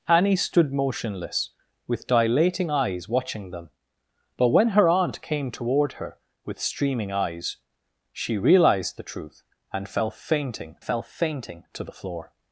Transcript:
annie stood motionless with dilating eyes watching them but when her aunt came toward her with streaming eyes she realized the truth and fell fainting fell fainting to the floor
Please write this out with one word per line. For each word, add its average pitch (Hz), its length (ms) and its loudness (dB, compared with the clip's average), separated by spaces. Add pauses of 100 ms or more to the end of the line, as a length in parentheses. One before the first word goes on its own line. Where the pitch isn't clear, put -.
annie 185 280 6
stood 165 380 2
motionless 117 760 -4 (360)
with 120 200 -2
dilating 139 640 2
eyes 110 380 -2
watching 104 440 -4
them 87 180 -10 (680)
but 123 120 4
when 196 200 4
her 190 200 4
aunt 175 320 0
came 143 300 -4
toward 135 420 0
her 82 240 -10 (280)
with 104 140 -8
streaming 123 520 -2
eyes 87 460 -4 (560)
she - 240 -4
realized 117 600 4
the 90 60 -12
truth - 400 -12 (280)
and 98 160 -4
fell 113 240 -2
fainting 131 680 -4
fell 123 220 -4
fainting 127 600 -4 (100)
to - 100 -6
the 87 80 -8
floor 87 400 -8 (200)